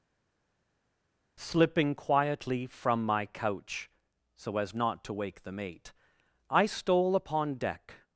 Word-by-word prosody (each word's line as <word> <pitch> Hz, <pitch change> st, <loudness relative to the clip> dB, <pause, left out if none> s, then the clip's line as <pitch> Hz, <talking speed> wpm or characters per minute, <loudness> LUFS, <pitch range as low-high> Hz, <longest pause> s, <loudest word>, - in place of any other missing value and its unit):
Slipping 165 Hz, -3 st, +3 dB
quietly 140 Hz, -4 st, +1 dB
from 120 Hz, -3 st, 0 dB
my 105 Hz, -1 st, +1 dB
couch, 105 Hz, -2 st, -5 dB, 0.5 s
so 105 Hz, -, -7 dB
as 105 Hz, -1 st, -2 dB
not 115 Hz, 0 st, -1 dB
to 110 Hz, -, -7 dB
wake 100 Hz, -3 st, -6 dB
the 95 Hz, -, -11 dB
mate, 95 Hz, -4 st, -9 dB, 0.6 s
I 195 Hz, -, +6 dB
stole 185 Hz, -3 st, +3 dB
upon 155 Hz, -5 st, 0 dB
deck. 125 Hz, -, -6 dB
125 Hz, 120 wpm, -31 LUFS, 105-155 Hz, 0.6 s, I